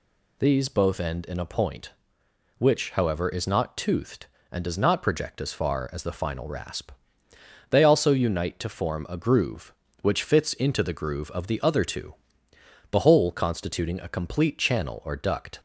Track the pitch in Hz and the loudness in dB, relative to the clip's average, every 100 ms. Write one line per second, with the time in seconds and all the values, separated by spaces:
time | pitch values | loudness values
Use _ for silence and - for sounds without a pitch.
0 | _ _ _ _ 143 139 131 - 95 92 | _ _ _ _ 2 2 2 2 2 2
1 | 85 85 85 87 87 - 92 67 - _ | -4 -4 -6 -6 -4 -2 -2 -4 -18 _
2 | _ _ _ _ _ _ 127 120 - - | _ _ _ _ _ _ 2 2 -2 0
3 | 87 78 87 90 95 101 - - - 104 | 0 0 -2 -2 0 0 0 -4 -2 -2
4 | 69 - - _ _ 87 87 87 135 185 | -4 -18 -20 _ _ -6 -6 0 0 0
5 | - 82 78 - - - 76 67 62 82 | -2 -2 -8 -8 -10 -4 -4 -4 -6 -8
6 | 85 - 78 65 69 71 64 - - - | -10 -6 -6 -6 -8 -10 -10 -14 -14 -20
7 | _ _ _ - - - _ 135 156 151 | _ _ _ -20 -20 -20 _ 6 8 6
8 | 151 135 120 90 87 - 113 - 87 78 | 4 4 2 0 -2 -4 -10 -4 -4 -2
9 | 78 87 113 127 73 53 - _ _ _ | -6 -4 4 4 4 -4 -16 _ _ _
10 | 101 101 - 151 151 - 135 117 80 76 | 0 0 4 2 2 -2 -2 0 -2 -2
11 | 76 71 76 92 95 110 156 143 90 - | -4 -4 -6 -8 -4 0 0 0 -2 -6
12 | - - _ _ _ _ - - _ 101 | -10 -20 _ _ _ _ -20 -20 _ 4
13 | 147 165 87 - 87 85 90 - 85 87 | 6 6 4 0 -2 -2 -6 -4 -4 -4
14 | - - 87 - 160 - - 120 73 55 | -6 -6 -4 0 0 0 -2 0 -2 -8
15 | - 73 98 80 - - | -8 -4 -2 -4 -6 -18